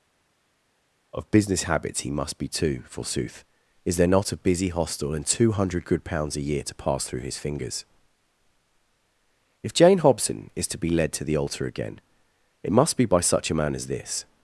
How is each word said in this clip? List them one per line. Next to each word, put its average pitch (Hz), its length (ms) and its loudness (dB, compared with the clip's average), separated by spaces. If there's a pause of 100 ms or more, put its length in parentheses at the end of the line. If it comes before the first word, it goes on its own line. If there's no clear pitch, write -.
(1160)
Of - 160 -8
business 101 320 4
habits - 380 -2
he 64 100 -6
must 69 280 -4
be, 69 100 -6
too, 67 400 -2
forsooth, - 560 -8 (400)
is 90 120 -2
there 87 120 4
not 95 240 2
a - 40 -6
busy 92 320 0
hostel 80 460 -4
and 73 100 -6
two 113 280 2
hundred 92 320 -2
good 82 180 0
pounds 76 320 -4
a 76 60 -4
year 71 240 -4
to - 100 -12
pass 67 300 -2
through 64 160 -8
his 64 180 -8
fingers? 69 460 -8 (1800)
If 107 100 -6
Jane 180 260 8
Hobson 117 580 2
is 87 100 -2
to - 100 -10
be 82 120 -2
led 82 240 2
to - 120 -6
the 76 120 0
altar 71 300 -4
again 55 340 -8 (640)
it 104 80 0
must 131 240 4
be 127 80 4
by 92 160 4
such - 280 0
a 85 60 0
man 76 200 0
as 64 120 -8
this. - 380 -8 (180)